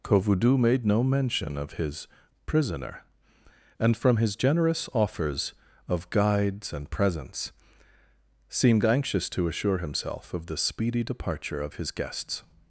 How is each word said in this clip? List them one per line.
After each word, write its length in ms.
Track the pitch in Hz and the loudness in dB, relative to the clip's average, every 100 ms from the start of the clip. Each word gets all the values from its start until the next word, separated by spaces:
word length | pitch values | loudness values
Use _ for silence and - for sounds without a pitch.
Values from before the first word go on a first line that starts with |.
Kovudoo 540 | - 101 104 95 120 135 | 4 2 4 4 4 4
made 280 | 117 127 | 4 2
no 180 | 110 107 | 2 2
mention 540 | 131 139 131 - 95 71 | 2 0 0 -2 -4 -6
of 160 | 71 | -6
his 340 | - 78 73 - - _ _ | -4 -4 -4 -14 -20 _ _
prisoner 580 | - 156 131 78 62 - _ _ _ _ - _ _ _ | -2 0 0 -4 -8 -12 _ _ _ _ -20 _ _ _
and 180 | 113 117 | 2 4
from 200 | 127 113 | 4 4
his 180 | 110 | 2
generous 540 | - 131 165 165 165 - | 2 2 4 2 0 -2
offers 600 | 120 107 - 76 69 - - _ _ - | 0 0 0 -2 -2 -6 -12 _ _ -4
of 220 | 87 - | -4 0
guides 640 | 101 104 104 101 101 - | 2 4 4 0 -2 -8
and 160 | 73 71 | -8 -6
presents 640 | - 101 80 67 - - _ _ _ - _ _ _ _ _ _ | 0 0 0 -8 -10 -12 _ _ _ -20 _ _ _ _ _ _
seemed 360 | - 127 113 | 2 4 6
anxious 460 | 110 131 139 95 - | 4 2 0 -2 -2
to 180 | - 85 | -2 -2
assure 300 | - 104 95 | 0 -2 -2
himself 560 | 82 71 - - - | -2 -6 -6 -10 -8
of 140 | 87 82 | -8 -6
the 100 | 78 | -6
speedy 460 | - - 113 117 | -6 -2 -2 -2
departure 580 | 117 123 - 78 - 73 | -4 -4 -4 -6 -6 -6
of 140 | 73 | -6
his 160 | - 80 | -6 -8
guests. 520 | - 67 - - - - _ _ | -6 -8 -8 -8 -10 -10 _ _